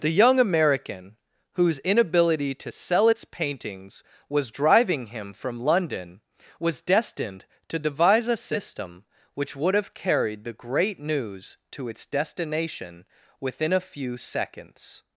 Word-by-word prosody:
The 155 - +1
young 235 +10 +6
American, 145 - +1 0.4
whose 175 -4 +2
inability 170 -7 +3
to - - -8
sell 205 +6 +4
its 225 0 +3
paintings 105 - -6 0.3
was 145 -5 0
driving 155 - +4
him 105 -3 -9
from 120 +3 -7
London, 120 - -1 0.4
was 165 -5 0
destined 180 - +1 0.2
to 165 - -2
devise 170 - +3
a 240 - +2
system 100 - -2 0.3
which 145 0 -5
would 175 +8 +1
have 205 0 0
carried 105 - -1
the 120 - -6
great 145 - -1
news 125 -11 -4
to 130 -4 -7
its 115 - -3
destination 150 - -3 0.3
within 155 +5 -2
a 185 - +4
few 135 -9 -7
seconds. - - -4
150 Hz, 135 wpm, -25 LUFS, 120-180 Hz, 0.4 s, young